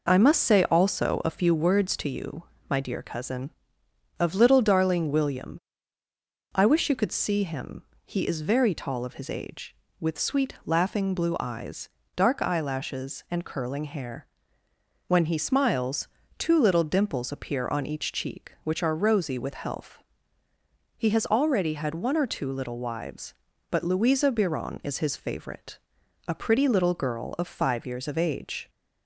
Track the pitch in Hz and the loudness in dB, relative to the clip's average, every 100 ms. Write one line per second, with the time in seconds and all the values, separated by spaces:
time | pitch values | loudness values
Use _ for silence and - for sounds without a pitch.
0 | - 185 240 320 - 202 - 170 190 - | 4 4 4 4 4 4 6 4 2 0
1 | - - 160 - 175 160 170 202 190 - | 0 0 -2 0 2 4 2 2 0 -4
2 | 147 123 - 165 - _ _ 139 135 135 | -4 -6 -8 -10 -14 _ _ -2 -2 -8
3 | - 123 127 127 139 _ _ _ _ _ | -6 -8 -6 -6 -6 _ _ _ _ _
4 | _ _ 170 190 240 262 208 190 185 175 | _ _ -2 4 6 6 6 4 4 2
5 | 160 151 147 131 - 170 _ _ _ _ | 2 0 0 -4 -8 -14 _ _ _ _
6 | _ _ _ _ _ - 208 311 - 262 | _ _ _ _ _ 2 4 4 2 0
7 | 202 - - 202 180 151 - - _ _ | 0 -2 -2 0 0 -4 -8 -12 _ _
8 | _ 202 - 160 151 247 240 165 - 127 | _ -2 -2 -2 0 2 2 0 -4 -4
9 | 123 - - 110 - - - _ _ _ | -6 -8 -8 -6 -8 -12 -16 _ _ _
10 | 160 - - 277 269 - - 165 185 208 | -4 -4 -2 -2 -2 -6 -2 0 2 0
11 | 196 180 170 170 123 113 87 - - _ | -2 0 0 -2 -4 -6 -10 -10 -16 _
12 | _ - 202 277 175 170 147 131 - 135 | _ 0 2 2 0 0 -2 -4 -4 -6
13 | 135 - - 175 - 147 123 139 151 147 | -8 -10 -4 -4 -4 -6 -4 -4 -6 -6
14 | 123 120 - _ _ _ _ _ _ _ | -8 -10 -14 _ _ _ _ _ _ _
15 | _ 175 160 160 - 269 269 135 127 143 | _ 2 4 -2 0 2 2 0 -2 -4
16 | - _ _ _ - 330 220 170 160 185 | -10 _ _ _ 2 6 6 4 4 2
17 | 202 131 127 139 - 135 123 147 135 151 | 2 -2 -4 -8 -4 -4 0 -2 -2 -6
18 | - - - - - - - 160 165 156 | -6 -6 -6 -8 -16 -10 -4 -2 0 0
19 | 214 214 160 127 135 - 143 - - - | 2 2 0 -4 -4 -6 -6 -6 -10 -20
20 | _ _ _ _ _ _ _ _ _ _ | _ _ _ _ _ _ _ _ _ _
21 | 220 220 - 226 311 240 165 151 156 160 | 2 2 2 2 2 2 0 -2 -4 -2
22 | 226 311 262 - 135 135 127 120 120 113 | -2 -2 -2 -4 -4 -4 -6 -6 -6 -6
23 | 71 - - _ _ _ _ 165 170 185 | -8 -12 -16 _ _ _ _ -2 0 2
24 | 240 262 285 226 190 139 62 - - - | 4 4 2 2 0 0 -4 -6 -6 -2
25 | 151 - - - - - - - _ _ | -2 -2 -6 -6 -8 -12 -14 -20 _ _
26 | _ _ - 165 - 226 277 208 175 175 | _ _ -8 -6 2 4 4 4 2 2
27 | 131 117 117 - 180 - 143 120 123 123 | -2 -2 -6 -4 -6 0 0 0 -4 -6
28 | 139 151 170 131 - - - _ _ _ | -4 0 0 -2 -6 -10 -10 _ _ _